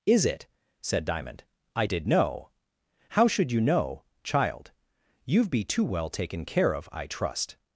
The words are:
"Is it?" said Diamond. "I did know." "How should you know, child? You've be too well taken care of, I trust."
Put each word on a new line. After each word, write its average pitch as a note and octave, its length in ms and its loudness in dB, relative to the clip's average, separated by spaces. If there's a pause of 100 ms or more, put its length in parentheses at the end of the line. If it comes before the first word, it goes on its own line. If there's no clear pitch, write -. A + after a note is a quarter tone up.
"Is G#3 200 6
it?" D2 220 -2 (340)
said E2+ 240 -2
Diamond. D#2+ 380 -6 (320)
"I A2+ 100 0
did F2 240 -2
know." G2 440 0 (600)
"How A#3 160 4
should D#3+ 240 0
you A2+ 100 2
know, A2 420 0 (200)
child? - 480 -2 (540)
You've F#3+ 260 2
be A2 140 0
too - 180 0
well E2+ 260 -2
taken E2+ 360 -4
care E3 280 2
of, D2+ 200 -6
I D2 140 -8
trust." - 500 -6 (180)